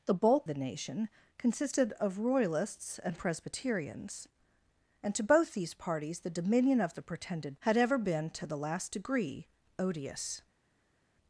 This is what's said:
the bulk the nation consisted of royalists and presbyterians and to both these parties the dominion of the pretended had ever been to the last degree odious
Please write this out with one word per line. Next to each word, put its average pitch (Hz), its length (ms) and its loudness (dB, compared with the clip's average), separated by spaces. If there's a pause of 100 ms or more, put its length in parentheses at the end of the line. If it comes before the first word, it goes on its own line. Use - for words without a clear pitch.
the 208 80 4
bulk 226 340 6
the 143 80 -4
nation 143 540 -4 (280)
consisted 254 600 2
of 196 180 0
royalists 214 840 0
and 170 140 -4
presbyterians - 1080 -6 (760)
and 208 100 -2
to - 80 -4
both 311 320 6
these 175 220 -4
parties 160 460 -4
the 175 160 -6
dominion 240 440 4
of - 140 -2
the - 80 -10
pretended 156 560 -8
had 220 180 4
ever 247 200 4
been 165 340 0
to - 140 -8
the 151 120 -6
last 156 340 -4
degree 190 560 -4 (300)
odious 170 640 -4 (880)